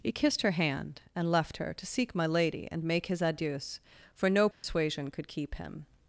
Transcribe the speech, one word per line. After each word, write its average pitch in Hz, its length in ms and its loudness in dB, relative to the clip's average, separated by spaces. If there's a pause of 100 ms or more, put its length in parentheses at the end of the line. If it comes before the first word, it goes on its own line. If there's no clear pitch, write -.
He 233 100 -2
kissed - 300 2
her 208 100 4
hand 151 500 -2 (140)
and 170 160 0
left 165 260 2
her - 160 -4
to - 120 -12
seek - 300 -2
my 170 100 2
lady 160 460 2
and 165 120 -4
make 165 260 0
his 175 140 0
adieus, 156 580 -2 (360)
for 190 140 2
no 202 180 6
persuasion 156 640 -2
could - 160 -8
keep - 280 -6
him. - 320 -10 (200)